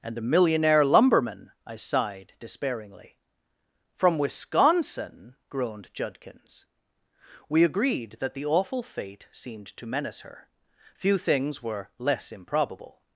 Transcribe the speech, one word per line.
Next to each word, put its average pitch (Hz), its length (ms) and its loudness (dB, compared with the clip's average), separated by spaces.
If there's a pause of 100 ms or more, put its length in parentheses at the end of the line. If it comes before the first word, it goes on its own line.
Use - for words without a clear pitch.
"And 113 140 -8
a 113 100 -4
millionaire 156 560 4
lumberman!" 139 680 4 (160)
I 113 80 -10
sighed, 104 640 -2
despairingly. 110 760 -8 (760)
"From 175 240 4
Wisconsin!" 147 1160 0 (120)
groaned 113 460 -6
Judkins. - 720 -10 (800)
We 160 160 6
agreed 165 500 0
that 135 200 -6
the 139 120 -8
awful 185 360 0
fate 101 500 -10
seemed 107 360 -8 (100)
to - 80 -12
menace 123 360 -6
her. - 280 -18 (460)
Few 196 240 2
things 143 420 0
were 107 380 -6
less 127 320 -2
improbable. 98 720 -4 (120)